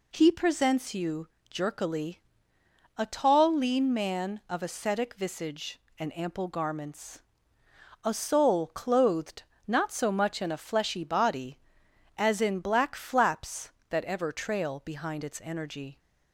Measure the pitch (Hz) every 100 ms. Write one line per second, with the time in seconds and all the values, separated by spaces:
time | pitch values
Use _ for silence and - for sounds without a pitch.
0 | _ - 320 339 349 294 277 262 - 196
1 | 170 156 160 _ _ - 190 - 185 160
2 | 151 175 _ _ _ _ _ _ _ -
3 | 220 - 269 294 320 320 254 254 269 233
4 | 202 185 185 208 - 180 180 - 220 208
5 | 240 - 190 - 160 151 - - _ -
6 | 156 170 175 185 180 165 156 156 147 -
7 | - - _ _ _ _ _ _ - -
8 | 220 220 - 302 285 175 160 - - 247
9 | 247 165 156 - _ _ - 247 415 -
10 | 226 196 202 - 175 156 - 220 208 185
11 | 156 170 233 135 127 - _ _ _ _
12 | _ - 214 208 220 190 196 220 285 -
13 | - 254 208 160 - - - _ _ 165
14 | - 185 165 - - 208 156 139 - 147
15 | 160 156 147 - - 165 151 147 139 139
16 | _ _ _